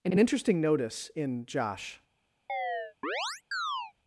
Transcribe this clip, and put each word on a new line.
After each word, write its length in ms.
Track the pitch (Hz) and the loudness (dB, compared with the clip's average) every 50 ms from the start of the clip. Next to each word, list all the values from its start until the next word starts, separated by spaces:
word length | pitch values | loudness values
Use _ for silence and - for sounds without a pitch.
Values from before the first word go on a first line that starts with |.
| _ | _
An 100 | 185 | 4
an 100 | 185 185 | 6 6
interesting 420 | 240 247 285 240 - - 190 165 | 6 6 4 2 2 2 2 4
notice 500 | 156 156 156 135 123 113 - - - - - | 4 4 4 4 2 -2 -4 -8 -12 -8 -6
in 300 | 160 147 135 123 120 120 | -4 -2 -2 -2 -4 -6
Josh. 520 | - - 143 117 104 98 - - - - - _ _ _ _ _ _ _ _ _ - 269 254 247 - - 196 220 214 107 _ - 156 214 285 381 508 - - _ _ 1077 1077 1077 - - 1017 932 - _ _ _ | -4 -2 -2 0 0 -2 -6 -10 -14 -14 -16 _ _ _ _ _ _ _ _ _ -4 -2 -2 -2 -2 -4 -4 -6 -10 -12 _ -6 -4 -4 -2 -4 -6 -8 -10 _ _ -6 -4 -2 -2 -4 -4 -6 -8 _ _ _